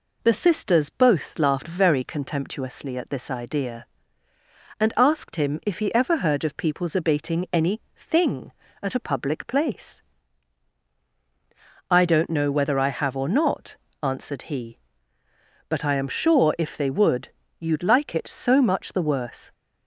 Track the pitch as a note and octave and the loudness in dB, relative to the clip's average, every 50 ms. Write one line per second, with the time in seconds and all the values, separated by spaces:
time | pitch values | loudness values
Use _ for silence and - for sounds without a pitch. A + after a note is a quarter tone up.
0 | _ _ _ _ _ A#3 A3 - - F4 D#4+ - - - F#3 D#3+ D3 - _ _ | _ _ _ _ _ 2 2 4 4 2 2 2 2 2 2 2 2 0 _ _
1 | B3+ B3+ G3+ C#3+ - - - - D3+ C#3 C#3 C3+ - D#3+ E3+ F3+ G3 F3+ D3+ C3 | 4 4 4 2 -2 -8 -4 0 2 2 2 0 -4 -10 0 2 4 4 4 2
2 | B2+ - - D3 C3+ - - C#3 C#3 - - - C3 B2+ - - - C#3 B2+ B2+ | -2 -4 -6 -8 -6 -4 -4 -6 -6 -6 -6 -8 -8 -8 -8 -8 -8 -6 -6 -6
3 | - _ D3 B2+ - - C3+ A#2+ A#2+ A#2+ - D3 C3+ B2 A#2 A#2 A#2 _ _ _ | -6 _ -8 -8 -6 -6 -6 -6 -6 -4 -2 -2 -2 -4 -8 -10 -16 _ _ _
4 | _ _ _ _ _ _ _ _ _ _ _ _ - - - _ G#3+ A3 - - | _ _ _ _ _ _ _ _ _ _ _ _ -20 -20 -2 _ 0 0 4 4
5 | B3 C#4+ D#4+ - - - - - D3 C#3+ C#3+ D#3+ _ G#3+ F3 - G#3+ G3+ - A#3 | 4 4 2 0 -6 -10 -2 -2 0 0 -2 -2 _ -4 -2 -2 -4 0 2 0
6 | C4 - E4+ C#4 F#3+ D#3+ D3 C#3+ - D3+ - - - D#3+ D3+ - F3 E3 - F#3 | 2 2 0 0 2 0 0 2 0 -4 -4 -2 -4 -4 -2 -2 -6 -2 -2 0
7 | E3+ E3+ D3 D3 - - E3 E3+ F3+ - - E3 D#3+ F3 G#3 - _ _ _ _ | 2 2 0 0 0 -2 -2 -2 -2 0 0 0 2 0 -2 -4 _ _ _ _
8 | - _ - E4 F4+ C4+ D3 B2+ - C#3 _ _ _ _ _ _ - F#3+ - A#3+ | -6 _ 2 2 2 2 -2 -4 -8 -14 _ _ _ _ _ _ -8 -4 -4 -4
9 | _ - D3 B2+ - C#3 D#3 - - - - C#4 D#4+ D4+ G3+ - - - - - | _ -2 -2 -2 0 -2 -4 -4 -4 -2 -2 0 0 0 -4 -6 -12 -18 -20 -20
10 | _ _ _ _ _ _ _ _ _ _ _ _ _ _ _ _ _ _ _ _ | _ _ _ _ _ _ _ _ _ _ _ _ _ _ _ _ _ _ _ _
11 | _ _ _ _ _ _ _ _ _ _ _ _ - - _ - _ _ F3+ F3+ | _ _ _ _ _ _ _ _ _ _ _ _ -20 -20 _ -20 _ _ 4 4
12 | F3+ E3+ E3+ D#3 D#3+ - D#3+ D3 D3 C#3+ C#3 D3 C#3+ D3 C#3 C3+ C3+ C#3 C3 - | 4 4 2 2 2 2 0 0 0 2 2 0 0 2 2 0 0 0 0 -2
13 | D3+ C3+ B2 C3+ C3+ D3 G3 C4+ E4+ D4 - - _ - - _ _ _ _ _ | -4 -2 -2 -2 -2 0 0 2 0 0 -2 -4 _ -18 -18 _ _ _ _ _
14 | - C3+ C3+ C3+ - - C#3+ B2+ - - D3+ C3 A#2+ A#2 A#2 _ _ _ _ _ | -4 -4 -4 -4 -6 -8 -10 -10 -6 -6 -6 -6 -6 -8 -14 _ _ _ _ _
15 | _ _ _ _ _ _ _ _ _ _ _ _ _ _ D#3 C#3+ - C#3+ C#3+ C#3 | _ _ _ _ _ _ _ _ _ _ _ _ _ _ -4 -2 0 0 0 0
16 | C#3 C3+ - - - E4 E4 C4+ E3 D3+ - - D#3+ - - - C#3+ C3+ C3+ F3+ | -2 -4 -6 -2 2 4 4 6 4 4 2 0 -4 -6 -4 -4 -4 -2 2 2
17 | G#3 E3+ C3 A#2+ - - _ _ _ _ _ _ E3+ E3 D#3+ D3+ F3 F#3 A#3 C#4 | 2 2 2 0 -6 -12 _ _ _ _ _ _ -2 -2 -2 0 2 2 2 2
18 | D4 - - D#3+ - - - - - - B3+ C#4+ C4 G#3 F#3 - - - - F#3 | 0 -2 -6 -6 -4 -4 -10 -4 0 2 4 4 4 2 0 -2 -4 -4 -4 -2
19 | E3 D3+ C#3+ C3 B2 A#2 - - - - _ _ _ _ _ _ _ | 0 0 0 0 -2 -6 -10 -14 -14 -14 _ _ _ _ _ _ _